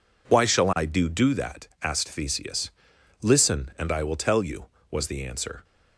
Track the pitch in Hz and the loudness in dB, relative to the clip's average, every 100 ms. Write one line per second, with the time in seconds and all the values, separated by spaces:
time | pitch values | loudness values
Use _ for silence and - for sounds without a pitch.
0 | _ _ - 120 117 - 95 85 80 82 | _ _ 4 4 6 2 2 2 0 0
1 | 82 80 131 113 58 - - _ 80 73 | 0 2 0 0 -6 -12 -20 _ -4 -4
2 | - - 71 - - - - _ _ _ | -6 -6 -6 -6 -6 -8 -8 _ _ _
3 | _ _ 104 139 - 76 67 - 82 78 | _ _ 4 6 6 0 -4 -8 -4 -2
4 | 76 80 - 110 87 50 - _ _ 78 | -2 -2 2 2 2 -8 -14 _ _ -6
5 | 73 69 65 62 - - _ _ _ | -4 -6 -8 -8 -10 -10 _ _ _